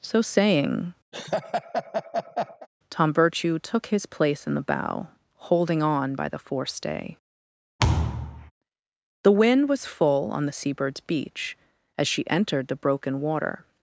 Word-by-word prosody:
So 225 -1 +2
saying, 200 -2 +2 2.0
Tom 155 -2 +2
Virtue 165 0 +3
took 230 +6 -3
his 205 -2 0
place 145 -2 0
in 75 - -1
the 75 - -1
bow, - - -3 0.3
holding 170 -2 +2
on 140 -3 +1
by - - -3
the - - -8
forestay. - - -5 2.1
The 200 - +9
wind 245 +7 +6
was 280 -2 0
full 145 -4 +2
on 145 - -1
the 145 - -3
Seabird's 135 -1 -3
beach - - -4 0.4
as - - +2
she - - 0
entered 145 -11 +1
the 130 - -3
broken 140 -1 -1
water. 150 +1 -3
155 Hz, 125 wpm, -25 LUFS, 140-200 Hz, 2.1 s, The